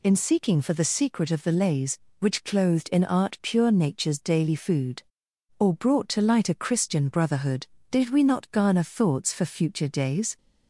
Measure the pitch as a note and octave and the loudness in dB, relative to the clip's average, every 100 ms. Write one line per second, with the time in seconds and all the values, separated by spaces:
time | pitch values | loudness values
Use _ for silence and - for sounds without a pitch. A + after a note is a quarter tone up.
0 | G3 F#3+ - E4 - D#3+ C#3 D#3+ D#3+ - | 2 2 2 0 2 0 0 -2 -2 0
1 | C#4 - D#3 D#3+ F3 E3 F#3+ C#3 C3+ - | -2 -2 -2 -2 0 0 0 0 -4 -8
2 | - _ G3+ - - G3+ F#3 E3 - F3+ | -14 _ -2 -2 -2 0 2 0 0 0
3 | F#3 F3+ G3 - - A3+ A#3 G3+ D3 - | 2 0 -2 -4 -4 0 2 2 2 -2
4 | D#3 D3 - D#3+ D#3+ D#3 - D#3 B2+ B2 | -4 -4 0 0 0 -2 -2 -2 -2 -8
5 | _ _ _ _ _ _ G3+ E3 B3 C#4 | _ _ _ _ _ _ 0 0 0 0
6 | G3+ - G#3+ A#3 F#3+ D#3+ - A#3+ - D#3 | 0 -2 2 2 0 -4 -2 -4 -2 -2
7 | C#3 E3+ D#3+ C#3+ C#3 B2+ - - _ B3+ | 0 0 0 0 -2 -4 -8 -20 _ -2
8 | A#3+ C#4 C#4 B3+ - G#3+ G3+ F#3 D#3+ - | 2 2 2 2 -2 0 2 2 0 0
9 | G#3+ C3 - - F3 - D#3+ - C#3+ C#3+ | 0 2 -2 -4 -4 -2 -4 -2 -4 -2
10 | C3+ D3+ A3+ - _ _ | -2 -2 -4 -8 _ _